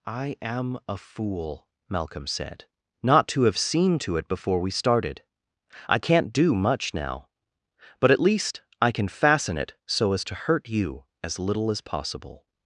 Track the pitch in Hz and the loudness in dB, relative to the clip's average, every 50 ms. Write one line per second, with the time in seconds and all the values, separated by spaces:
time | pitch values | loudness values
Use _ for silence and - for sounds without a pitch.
0 | _ 107 110 123 135 143 - _ - 113 117 127 127 127 127 123 _ - 101 95 | _ -8 -8 -6 -6 -6 -8 _ -6 -6 -4 -4 -4 -4 -6 -8 _ -8 -8 -8
1 | - - _ - 110 104 98 87 80 78 71 - _ _ _ _ _ _ 101 87 | -8 -14 _ -6 -4 -4 -4 -4 -4 -6 -8 -10 _ _ _ _ _ _ -4 -4
2 | 80 - - 73 71 - - - 71 - - - - _ _ _ _ _ _ _ | -4 -4 -8 -10 -8 -8 -8 -8 -8 -10 -10 -16 -20 _ _ _ _ _ _ _
3 | - 123 139 151 - - - 139 123 110 95 - - - - 160 185 190 175 147 | 2 4 4 4 4 2 0 4 4 4 4 2 -4 -2 0 2 4 4 2 0
4 | - - 85 80 - _ 92 90 - 101 92 87 90 95 - - - 127 120 117 | 0 -2 -2 -2 -2 _ -6 -4 -2 -2 0 0 0 -2 -4 0 2 2 2 2
5 | 98 73 69 - _ _ _ _ _ _ _ _ _ _ - - - - - 117 | 2 -2 -8 -10 _ _ _ _ _ _ _ _ _ _ -20 -16 -2 0 0 0
6 | - - 165 170 - - 110 135 165 175 117 95 95 117 135 - - - - 85 | 2 4 4 4 2 2 2 2 4 4 4 4 2 2 2 0 -2 -6 -4 -4
7 | 73 67 64 - - _ _ _ _ _ _ _ _ _ _ _ - - - _ | -4 -4 -6 -8 -10 _ _ _ _ _ _ _ _ _ _ _ -20 -20 -2 _
8 | - 127 127 - 165 196 214 202 - - - - _ _ _ _ 117 120 113 - | 6 6 6 6 4 2 2 2 -2 -6 -10 -12 _ _ _ _ 0 0 2 0
9 | 101 95 - - - 147 151 147 - - 85 76 67 - - _ _ - - - | -2 -4 0 2 4 4 4 4 0 -4 -4 -4 -4 -6 -8 _ _ -6 -2 0
10 | 113 98 98 92 - - - - - - 165 156 _ 117 113 107 98 78 65 67 | 2 2 2 0 -2 -8 -10 -6 0 0 0 0 _ -2 -2 -2 -2 -2 -4 -10
11 | - _ _ _ - 85 - - 92 98 101 107 110 110 107 - _ - - 76 | -14 _ _ _ -10 -8 -6 -4 -2 -2 -2 0 0 -2 -2 -4 _ -6 -6 -6
12 | 71 - - 69 - 69 64 - _ _ _ _ _ | -6 -6 -10 -10 -14 -16 -20 -20 _ _ _ _ _